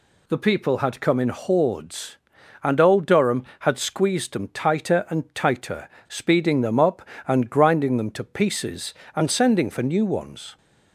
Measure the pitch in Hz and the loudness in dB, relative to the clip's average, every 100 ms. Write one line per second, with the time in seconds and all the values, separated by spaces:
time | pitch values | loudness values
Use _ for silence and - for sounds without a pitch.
0 | _ _ _ 156 214 202 156 123 135 - | _ _ _ -2 0 0 -2 0 -2 -2
1 | - 127 123 - - 185 143 85 82 - | 0 0 0 -4 -2 0 0 -2 -10 -14
2 | - - _ _ - - 143 139 170 196 | -14 -18 _ _ -20 -6 -2 4 6 4
3 | 160 175 123 127 127 - 156 151 - - | 4 4 4 0 -6 -4 -2 -2 -8 -2
4 | 196 180 - 107 101 - 156 156 - 175 | 0 0 -6 -8 -10 -2 -2 -2 0 0
5 | - 160 - - 151 123 - 80 - - | 0 -6 -6 -2 -2 -2 -6 -12 -12 -20
6 | _ - - 170 165 143 117 117 165 185 | _ -6 0 2 2 0 2 2 2 0
7 | - - - 131 117 139 151 165 139 123 | -20 -12 -2 0 0 4 4 4 0 -2
8 | 110 - 104 - 202 - 95 87 - - | -2 -8 -12 -2 -2 -2 -8 -10 -14 -16
9 | - - 156 - 247 202 110 - 123 180 | -10 -4 -2 2 2 2 0 -2 -2 0
10 | 214 117 71 71 - - _ _ _ | 0 -4 -6 -18 -20 -20 _ _ _